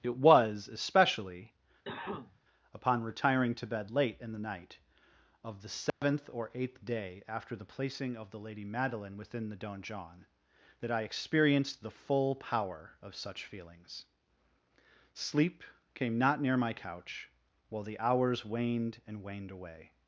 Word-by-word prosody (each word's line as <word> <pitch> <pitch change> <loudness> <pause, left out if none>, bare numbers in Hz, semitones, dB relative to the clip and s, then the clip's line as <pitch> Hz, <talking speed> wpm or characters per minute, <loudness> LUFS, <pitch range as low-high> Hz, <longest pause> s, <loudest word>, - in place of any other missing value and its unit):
It 120 0 -2
was, 115 -8 +9
especially, 110 - +3 1.2
upon 125 -2 +1
retiring 130 +1 +3
to - - -8
bed 110 -2 -5
late 125 -3 +2
in 115 -2 -9
the 110 - -8
night 100 -4 -8 0.7
of 105 -4 -11
the 105 - -13
seventh 145 +7 -1
or 115 -2 -6
eighth 130 +1 -6
day 100 -5 -5
after 115 +2 -6
the 105 -3 -11
placing 135 +1 -5
of 110 -3 -13
the 110 - -12
lady 105 -1 -11
Madeline 105 -3 -3
within 110 +1 -7
the 105 - -10
donjon, 95 -3 -10 0.6
that 120 0 -4
I 115 -1 +1
experienced 140 +2 +3
the 110 - -8
full 135 +1 +1
power 100 -8 -4
of - - -15
such - - -8
feelings. 85 -3 -14 1.1
Sleep 165 +3 +1 0.3
came 115 -4 -1
not 135 +4 +5
near 130 -2 +3
my 120 -2 +2
couch, 85 -4 -10 0.4
while 110 -1 -7
the 110 +1 -9
hours 125 0 +3
waned 115 +1 -2
and 105 -1 -10
waned 100 -1 -10
away. 85 -4 -14
115 Hz, 145 wpm, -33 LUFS, 105-130 Hz, 1.2 s, was